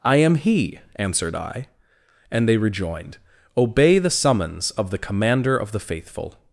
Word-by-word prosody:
'I 135 - +4
am 160 +3 +5
he,' 215 +7 0 0.2
answered 90 -5 -2
I; - - -9 0.6
and 115 0 +1
they 115 0 +4
rejoined, 95 -7 -4 0.4
'Obey 135 +10 +5
the 180 -1 0
summons 110 - +1
of 105 -4 -5
the - - -3
Commander 125 +6 0
of 105 -3 -7
the 105 - -4
Faithful.' 85 -3 -10
115 Hz, 155 wpm, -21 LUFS, 100-135 Hz, 0.6 s, am